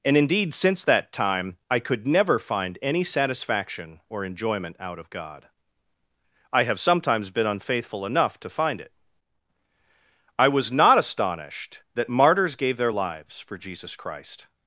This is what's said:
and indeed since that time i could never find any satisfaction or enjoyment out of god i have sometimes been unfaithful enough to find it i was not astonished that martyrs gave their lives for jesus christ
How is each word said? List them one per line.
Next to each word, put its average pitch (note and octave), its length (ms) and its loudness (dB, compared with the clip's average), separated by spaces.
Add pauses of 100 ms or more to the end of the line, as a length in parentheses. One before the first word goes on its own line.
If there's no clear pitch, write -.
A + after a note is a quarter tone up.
and C#3 140 6
indeed D#3+ 360 2
since F#3+ 300 2
that A2+ 280 2
time F#2+ 460 -2 (120)
i B2 100 2
could A#2 280 -4
never E3 320 2
find F#2 420 -4
any D3+ 220 -2
satisfaction G#2+ 960 -4 (100)
or G#2 160 -8
enjoyment F#2 540 -6
out F2+ 200 -10
of E2 120 -18
god D#2 360 -12 (1040)
i B2 120 4
have A2+ 160 -2
sometimes B2 500 2
been A2 160 0
unfaithful G#2+ 580 -2
enough C3 360 0
to - 100 -10
find D3+ 300 -2
it - 120 -18 (1500)
i C3 100 6
was C3 240 2
not F#3 260 6
astonished - 840 -4 (140)
that A#2 140 -2
martyrs D3+ 480 4
gave C3 200 -2
their A#2 160 0
lives F2+ 500 -6
for - 180 -12
jesus F2+ 380 -12
christ - 520 -14 (180)